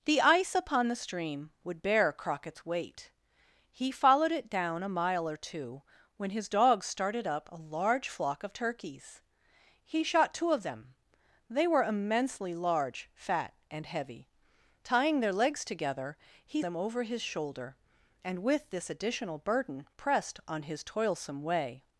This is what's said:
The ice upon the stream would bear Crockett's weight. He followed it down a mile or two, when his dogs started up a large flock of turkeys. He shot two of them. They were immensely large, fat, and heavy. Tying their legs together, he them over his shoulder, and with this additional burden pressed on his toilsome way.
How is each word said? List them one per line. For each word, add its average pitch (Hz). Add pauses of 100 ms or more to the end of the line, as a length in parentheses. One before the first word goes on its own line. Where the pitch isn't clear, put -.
The 302
ice 349
upon 294
the 240
stream 156 (120)
would 165
bear 196
Crockett's -
weight. 165 (600)
He 262
followed 285
it 302
down 175
a 196
mile 175
or 151
two, 135 (340)
when 196
his 208
dogs 214
started 202
up 151
a 160
large 196
flock 143
of 202
turkeys. 208 (600)
He 320
shot -
two 330
of 233
them. 127 (560)
They 294
were 302
immensely 208
large, 165
fat, 160 (160)
and 156
heavy. 139 (560)
Tying 277
their 214
legs 254
together, 139 (260)
he -
them 175
over 226
his 226
shoulder, 135 (460)
and 180
with 285
this 175
additional 185
burden 151 (140)
pressed -
on 156
his 151
toilsome 170
way. 147 (160)